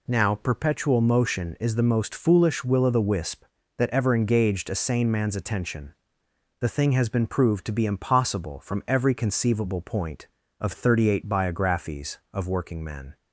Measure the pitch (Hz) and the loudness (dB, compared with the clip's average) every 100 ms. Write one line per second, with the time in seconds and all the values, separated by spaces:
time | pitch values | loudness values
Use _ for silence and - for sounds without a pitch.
0 | - 120 101 104 123 117 160 139 147 120 | -2 2 2 0 -2 0 -2 -2 0 2
1 | 117 120 120 - 85 - 117 110 120 113 | 4 2 0 -2 -6 -4 -4 0 2 2
2 | 107 - - 175 170 - 123 127 127 120 | -2 -2 4 4 4 0 0 2 4 2
3 | 101 95 80 - _ _ _ - 120 - | 2 0 -2 -12 _ _ _ -4 -2 0
4 | 127 117 107 117 110 98 80 95 - 120 | 2 2 2 4 4 0 -4 -6 -2 0
5 | 117 110 107 98 - 104 87 - 71 _ | 0 0 -2 -4 -4 -6 -6 -10 -14 _
6 | _ _ _ _ _ _ 117 - 143 131 | _ _ _ _ _ _ -4 0 2 2
7 | 120 123 113 - 123 101 - 104 107 101 | 2 0 0 2 2 2 -2 -2 0 -2
8 | - 127 127 101 82 69 - 101 - 131 | 2 2 2 -4 -6 -12 -8 -8 -2 0
9 | 135 123 110 - 120 110 98 92 - 107 | 2 0 -2 0 0 0 -2 -4 -4 -4
10 | 82 73 - _ _ _ 104 - 123 113 | -4 -8 -18 _ _ _ -6 -2 2 4
11 | 107 101 101 98 92 87 95 87 - 71 | 4 2 0 -2 -2 0 0 0 -4 -10
12 | 71 - _ 101 90 92 85 82 78 71 | -10 -14 _ -6 -2 -4 -4 -8 -8 -10
13 | 67 - _ | -14 -18 _